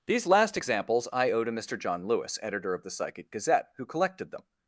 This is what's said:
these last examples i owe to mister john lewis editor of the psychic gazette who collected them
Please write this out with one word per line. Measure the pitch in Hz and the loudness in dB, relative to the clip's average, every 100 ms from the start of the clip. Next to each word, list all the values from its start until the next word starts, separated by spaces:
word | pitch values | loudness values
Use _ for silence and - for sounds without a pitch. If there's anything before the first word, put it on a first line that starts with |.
| - | 0
these | 233 | 0
last | 202 196 214 | 6 6 6
examples | - - 107 - 117 120 | 0 0 -2 2 0 2
i | 127 127 | 0 2
owe | 113 | 2
to | 113 | 0
mister | 113 - 113 | -4 -6 -4
john | 101 87 92 | -2 -4 0
lewis | 110 - - | 0 0 -8
editor | 107 98 95 | -4 -4 -2
of | 90 | -4
the | 95 | -6
psychic | - 76 - - | -8 -8 -8 -10
gazette | - - 160 - - | -6 2 2 0 -12
who | 123 | -8
collected | 160 185 185 - | -2 -2 -2 -12
them | - _ _ | -12 _ _